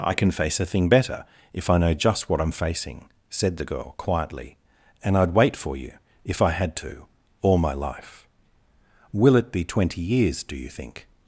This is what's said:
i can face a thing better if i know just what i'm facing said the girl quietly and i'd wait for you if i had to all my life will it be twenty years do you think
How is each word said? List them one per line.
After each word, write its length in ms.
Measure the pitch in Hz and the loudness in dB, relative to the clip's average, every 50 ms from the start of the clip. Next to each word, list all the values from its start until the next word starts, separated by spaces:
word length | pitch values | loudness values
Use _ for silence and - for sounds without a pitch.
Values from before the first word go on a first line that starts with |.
| - | 0
i 120 | 87 92 | 0 0
can 160 | - 98 92 | 2 2 0
face 280 | 87 - 80 78 - - | 2 0 -4 -2 -2 -4
a 60 | 95 | -4
thing 240 | - - 98 90 85 | -2 0 0 4 6
better 360 | 117 131 127 - - - - _ _ _ _ _ - | 4 4 4 2 -8 -10 -12 _ _ _ _ _ -12
if 160 | 92 - - | -8 0 2
i 80 | 90 | 4
know 160 | 87 85 85 82 | 4 4 4 2
just 340 | 76 - 113 104 - - | 2 2 0 0 0 -2
what 140 | - 87 76 | -4 -2 -2
i'm 100 | 80 80 | -2 -4
facing 600 | 78 - 85 82 82 - - 76 62 - - _ _ _ _ _ | -4 -4 -6 -6 -4 -6 -10 -12 -14 -18 -20 _ _ _ _ _
said 280 | - - 104 95 85 | -6 -2 -2 -2 -2
the 80 | 78 76 | -4 -8
girl 300 | - 76 64 - 64 - | -6 -6 -8 -8 -12 -14
quietly 600 | - - - 90 82 78 76 - 64 64 67 - _ _ _ _ _ _ _ _ _ | -8 -2 0 0 0 0 -4 -8 -12 -14 -14 -18 _ _ _ _ _ _ _ _ _
and 160 | - 101 98 95 | -2 2 4 4
i'd 160 | 92 85 87 | 4 4 4
wait 220 | 107 123 143 - | 4 4 4 2
for 180 | - - 76 67 | -4 -8 -8 -8
you 240 | 67 64 64 - _ _ _ _ _ | -8 -10 -14 -16 _ _ _ _ _
if 180 | _ - 87 - | _ -8 0 2
i 120 | 107 85 | 2 2
had 240 | 80 87 98 82 - | 2 0 -2 -4 -4
to 320 | - - 71 - - - _ _ _ _ _ _ _ | -8 -12 -12 -14 -14 -18 _ _ _ _ _ _ _
all 160 | - 98 95 87 | 2 4 4 4
my 140 | 82 76 | 4 0
life 560 | 67 69 67 69 67 - - - - - _ _ _ _ _ _ _ _ _ _ _ _ _ _ _ _ _ _ | -2 -4 -6 -8 -8 -10 -16 -20 -20 -20 _ _ _ _ _ _ _ _ _ _ _ _ _ _ _ _ _ _
will 220 | - 101 113 139 131 | 0 4 6 6 6
it 160 | 120 113 - | 6 2 0
be 140 | - 92 82 | -4 -4 -4
twenty 360 | - - - 90 82 - 92 | -2 0 0 0 0 0 -4
years 440 | 85 92 120 127 113 82 69 - - | -4 -2 0 2 2 2 0 -4 -10
do 100 | - 73 | -12 -12
you 140 | 67 62 60 | -12 -12 -12
think 400 | - - 67 58 - - - _ _ _ _ | -12 -14 -14 -14 -16 -20 -20 _ _ _ _